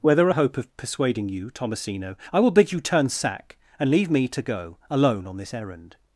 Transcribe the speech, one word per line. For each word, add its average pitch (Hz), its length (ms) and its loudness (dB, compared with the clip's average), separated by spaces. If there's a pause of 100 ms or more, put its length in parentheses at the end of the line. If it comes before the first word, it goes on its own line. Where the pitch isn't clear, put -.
Were 151 140 6
there 175 140 4
a 185 40 2
hope 143 260 2
of - 200 -8
persuading 113 520 -2
you, 98 220 -8
Tommasino, 98 640 -6 (180)
I 175 60 2
will 233 120 4
bid 202 200 6
you 175 100 -4
turn 147 280 2
sack, - 480 -6 (220)
and 135 120 0
leave 175 200 2
me 131 180 2
to 135 140 -6
go 87 340 -8 (120)
alone 127 380 2
on 95 100 -10
this 98 160 -10
errand." 90 440 -12 (200)